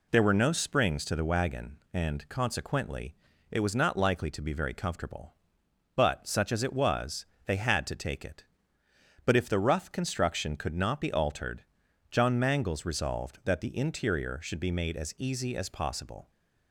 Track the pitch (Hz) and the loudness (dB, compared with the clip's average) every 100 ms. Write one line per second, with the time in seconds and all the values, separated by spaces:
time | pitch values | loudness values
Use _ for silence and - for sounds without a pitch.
0 | _ 117 104 101 127 170 - 147 104 73 | _ 6 6 6 4 2 0 2 2 2
1 | - 78 80 87 87 60 60 71 _ 90 | -2 0 2 2 2 -2 -10 -16 _ -2
2 | 80 73 - - 123 - - 139 110 65 | -2 -2 -6 -4 -4 -4 -2 -4 -2 -8
3 | 64 - _ _ _ - 104 110 160 - | -8 -14 _ _ _ 0 2 2 0 2
4 | 95 90 80 - 76 76 69 - 90 82 | 2 2 -2 -4 -4 -2 -4 -2 -4 -4
5 | - - - _ _ _ _ _ _ - | -8 -10 -16 _ _ _ _ _ _ 4
6 | 110 65 - - 98 110 127 131 131 62 | 4 2 -4 -2 0 0 -2 2 2 0
7 | 62 - - _ - 95 120 95 67 71 | -4 -10 -12 _ -4 -2 2 0 0 -6
8 | 82 69 - - _ _ _ _ _ _ | -6 -6 -10 -16 _ _ _ _ _ _
9 | _ - - 123 - 104 107 180 - - | _ -2 4 4 4 2 4 2 0 -6
10 | 175 - 87 - - 76 - 85 98 143 | -4 2 2 2 -4 -4 -4 0 0 0
11 | - - 76 - 64 62 _ _ _ _ | -2 0 0 -2 -8 -8 _ _ _ _
12 | _ - 120 123 127 143 98 78 85 78 | _ 2 4 4 2 2 0 -2 -2 -2
13 | 73 60 65 - - 85 123 156 160 - | -2 -2 -6 -4 0 0 0 -2 -2 0
14 | 113 80 64 67 - 85 90 87 82 71 | 0 0 -2 -6 -6 -4 0 0 0 -4
15 | 78 - 131 127 127 - 92 - 73 - | -8 -6 -6 -4 -4 -4 -6 -4 -4 -4
16 | 65 52 - _ _ _ _ | -10 -14 -16 _ _ _ _